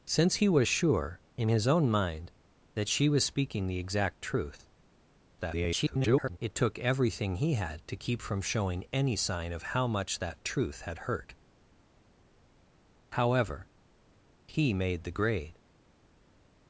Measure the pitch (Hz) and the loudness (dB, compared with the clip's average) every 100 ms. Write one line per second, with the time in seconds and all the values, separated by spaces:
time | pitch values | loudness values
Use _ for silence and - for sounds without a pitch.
0 | - - 175 - 202 156 117 - 165 98 | 0 4 4 4 4 6 4 2 4 2
1 | 73 87 _ - 110 113 107 170 135 104 | 0 -8 _ -2 2 2 4 4 4 2
2 | 90 80 85 - _ _ _ - 104 - | 0 -4 -12 -18 _ _ _ -6 -2 2
3 | 147 143 - - 135 107 95 92 92 101 | 2 2 0 -2 -2 -2 -2 -2 -2 0
4 | 95 - - 120 73 - - _ - _ | 0 -2 -4 -4 -4 -10 -20 _ -20 _
5 | _ _ _ _ 85 85 87 85 151 135 | _ _ _ _ -4 -2 0 0 -2 0
6 | 127 131 - 87 113 - 117 - 120 131 | 2 2 2 -6 -8 0 -2 0 -2 2
7 | 120 - 101 90 156 127 82 80 - 95 | 0 0 -4 0 0 0 -4 -8 -10 -8
8 | - 120 - 101 92 113 95 90 - 135 | -4 -4 -4 -4 -2 -2 0 -2 -4 0
9 | 139 104 - 87 85 85 - 127 123 104 | 0 0 -2 -4 -4 -6 -4 -2 0 0
10 | 95 - 87 - - - 117 - - - | -2 -4 -6 -6 -6 -2 -2 -4 -10 -8
11 | - 113 - - _ _ _ - _ _ | -4 -6 -6 -20 _ _ _ -20 _ _
12 | _ _ - _ - _ _ _ _ _ | _ _ -20 _ -20 _ _ _ _ _
13 | _ - 120 127 113 - - _ _ _ | _ 0 2 2 0 -4 -12 _ _ _
14 | _ - _ _ - - 147 95 92 87 | _ -20 _ _ -6 0 2 2 0 -2
15 | 87 90 107 104 76 - _ _ _ _ | -4 -2 0 0 -4 -16 _ _ _ _
16 | _ _ _ - _ _ | _ _ _ -20 _ _